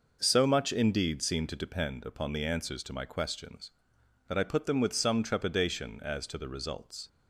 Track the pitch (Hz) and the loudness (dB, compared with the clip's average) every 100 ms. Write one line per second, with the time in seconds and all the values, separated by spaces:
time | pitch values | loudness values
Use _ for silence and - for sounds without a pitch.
0 | _ _ - 123 135 139 139 - 113 101 | _ _ 4 4 6 4 2 4 4 4
1 | 87 76 - 82 80 76 80 95 76 64 | 2 0 0 0 -2 -4 -6 -2 -4 -4
2 | - - 73 76 76 82 - 67 - 65 | -10 -6 -4 -2 -2 -2 -4 -8 -8 -8
3 | 67 - 80 - - - - _ _ _ | -6 -4 -4 -6 -12 -16 -20 _ _ _
4 | _ _ _ 92 95 151 151 139 117 - | _ _ _ -2 2 0 2 2 2 4
5 | 117 113 110 107 95 92 87 - 62 55 | 2 2 2 0 2 2 2 0 -8 -8
6 | 76 71 - 82 69 67 78 65 - - | -6 -6 -6 -8 -8 -6 -6 -8 -10 -14
7 | - _ | -14 _